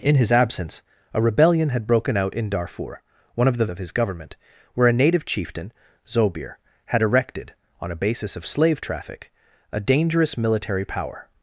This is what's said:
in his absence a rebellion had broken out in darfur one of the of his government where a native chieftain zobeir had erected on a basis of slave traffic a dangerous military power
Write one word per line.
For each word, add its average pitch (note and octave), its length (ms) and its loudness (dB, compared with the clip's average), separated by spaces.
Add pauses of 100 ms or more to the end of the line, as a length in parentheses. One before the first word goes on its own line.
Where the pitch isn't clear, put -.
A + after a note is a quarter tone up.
in D3 140 4
his A#2 160 4
absence A#2 500 0 (320)
a A2 80 0
rebellion D#3 480 4
had A#2+ 160 -4
broken A2+ 320 2
out G2 160 0
in A2 160 -4
darfur F2 520 -6 (340)
one B2 120 2
of B2 100 2
the A#2 100 2
of F2+ 100 -8
his F#2 140 -8
government F#2 440 -4 (380)
where B2 140 4
a A#2+ 40 4
native D#3 340 2
chieftain F2 460 -8 (360)
zobeir F2+ 500 -2 (280)
had A2+ 160 0
erected A2 500 0 (280)
on F2+ 120 -8
a E2+ 40 -6
basis G#2 400 -4
of F2 100 -10
slave D#3 340 0
traffic - 520 -10 (400)
a G#2+ 80 -2
dangerous D#3 580 2
military G#2+ 480 0
power - 420 -8 (160)